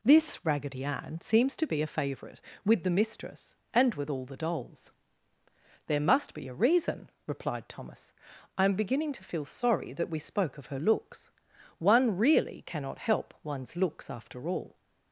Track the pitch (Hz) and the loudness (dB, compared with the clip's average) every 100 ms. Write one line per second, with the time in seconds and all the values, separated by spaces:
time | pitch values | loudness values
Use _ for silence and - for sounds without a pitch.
0 | 220 311 - - 160 143 139 131 139 135 | 8 6 6 -4 0 0 -2 -4 -4 -4
1 | - 160 - 220 262 - 302 151 151 - | -6 -8 4 4 4 0 -2 0 0 0
2 | 139 135 - - - - 196 208 180 175 | -2 -4 -10 -16 -20 -4 2 2 4 2
3 | 220 - - - - - _ 233 262 147 | 0 -2 -12 -12 -16 -20 _ 2 2 0
4 | 143 135 127 135 160 160 120 147 - _ | -4 -4 -6 -4 -2 -2 -6 -10 -12 _
5 | _ _ _ _ _ _ _ _ - 147 | _ _ _ _ _ _ _ _ -2 0
6 | 151 277 - - 135 127 240 349 - 165 | 4 2 2 -10 -10 0 2 4 0 -6
7 | - _ - 143 - 120 - - 127 - | -10 _ -8 -4 -4 -4 -8 -12 -12 -14
8 | - _ - - - - 196 185 185 269 | -20 _ -20 -20 -10 2 2 2 0 0
9 | 311 269 - 165 143 - 240 165 104 143 | -2 -6 -6 -6 -4 -2 0 0 -2 -4
10 | 170 160 - - 170 - - 139 170 - | -4 -2 -2 -2 -2 -4 -8 -2 2 0
11 | _ - - _ _ _ - _ 165 233 | _ -18 -18 _ _ _ -20 _ 4 4
12 | 254 180 247 302 - - - 156 139 135 | 4 2 4 4 2 -10 -8 -6 -6 -6
13 | - 165 - - 151 139 127 175 185 - | 0 0 -2 -10 -6 -6 -6 -2 -2 -2
14 | - 123 - 127 147 175 107 _ _ _ | -10 -10 -10 -8 -4 -4 -6 _ _ _
15 | _ | _